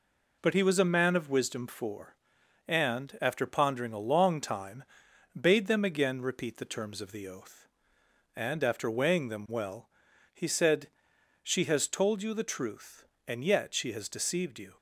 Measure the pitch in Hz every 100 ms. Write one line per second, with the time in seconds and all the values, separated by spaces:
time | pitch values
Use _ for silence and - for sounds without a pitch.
0 | _ _ _ _ 170 175 190 185 180 175
1 | 175 180 147 135 123 127 120 - 113 101
2 | 85 _ _ _ _ _ - 165 143 120
3 | 139 - 135 - 131 - 143 127 120 107
4 | 110 156 190 156 - 104 98 120 - -
5 | _ _ _ 139 170 214 196 220 202 151
6 | 135 131 127 127 120 - 123 - 107 104
7 | 98 104 95 92 - - _ _ _ _
8 | _ _ _ - 113 160 131 - 123 113
9 | 143 180 127 107 104 117 98 104 - _
10 | _ _ _ _ 165 - 165 151 - _
11 | _ _ _ _ - - 139 147 - -
12 | 196 214 214 214 220 - 120 101 - -
13 | _ _ - 120 156 190 - - 135 107
14 | 101 107 - 175 175 113 95 -